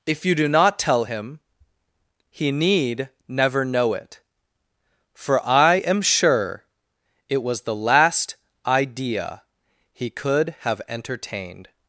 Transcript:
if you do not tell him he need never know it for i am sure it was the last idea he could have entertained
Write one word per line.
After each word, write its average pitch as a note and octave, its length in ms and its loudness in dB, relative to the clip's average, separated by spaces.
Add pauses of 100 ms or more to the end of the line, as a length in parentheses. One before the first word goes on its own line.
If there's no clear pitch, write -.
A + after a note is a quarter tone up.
if D#3+ 200 -4
you F3+ 100 4
do D3+ 120 2
not E3 320 4
tell B2 260 2
him A#2 380 -8 (880)
he D3 200 -4
need C#3 580 0 (180)
never C3 380 0
know B2 300 0
it - 260 -12 (920)
for - 320 -2
i D3 320 4
am F#3+ 260 -2
sure A2+ 640 0 (640)
it C3+ 140 -2
was B2 200 -4
the A2 120 -6
last C3+ 600 2 (300)
idea A#2+ 760 -4 (500)
he B2 180 -8
could D3+ 500 -2
have A2 280 -2
entertained G2+ 800 -10 (200)